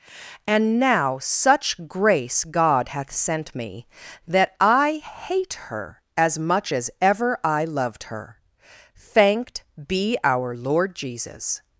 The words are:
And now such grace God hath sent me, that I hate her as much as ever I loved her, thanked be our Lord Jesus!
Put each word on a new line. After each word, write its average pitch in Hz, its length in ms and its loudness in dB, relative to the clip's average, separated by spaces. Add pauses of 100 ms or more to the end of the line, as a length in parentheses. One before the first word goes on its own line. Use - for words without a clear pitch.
(460)
And 220 320 2
now 160 400 2
such - 680 0
grace 185 560 2
God 156 460 2
hath 139 240 -8
sent 156 420 -4
me, 113 320 -8 (400)
that 185 360 2
I 277 380 2
hate - 560 -6 (120)
her 98 340 -10 (140)
as 160 220 2
much 170 360 -2
as 123 280 -2
ever 208 440 2
I 156 200 0
loved 135 400 -4
her, 107 360 -12 (540)
thanked 214 680 2 (220)
be 196 380 -2
our 127 300 0
Lord 151 400 -2
Jesus! - 680 -10 (180)